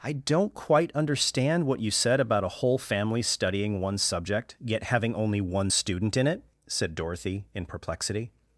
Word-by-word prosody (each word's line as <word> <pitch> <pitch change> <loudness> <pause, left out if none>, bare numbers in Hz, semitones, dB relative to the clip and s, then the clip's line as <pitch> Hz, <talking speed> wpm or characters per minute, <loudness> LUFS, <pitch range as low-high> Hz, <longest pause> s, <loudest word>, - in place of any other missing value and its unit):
"I 140 +5 -4
don't 155 - +1
quite 155 +1 +3
understand 150 +2 +2
what 135 -2 0
you 110 -1 -2
said 120 +6 +4
about 105 -7 +2
a 90 - -1
whole 125 +6 +1
family 110 -2 -1
studying 100 -2 0
one 95 +1 -2
subject, 100 +4 -1
yet 110 -4 -3
having 115 -1 +1
only 105 -1 0
one 95 +1 -1
student 100 +2 +2
in 130 +1 +3
it," 165 +4 -1 0.2
said 80 - -2
Dorothy, 90 +5 -6
in 90 -3 -7
perplexity. 110 +7 -5
110 Hz, 175 wpm, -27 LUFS, 100-135 Hz, 0.2 s, said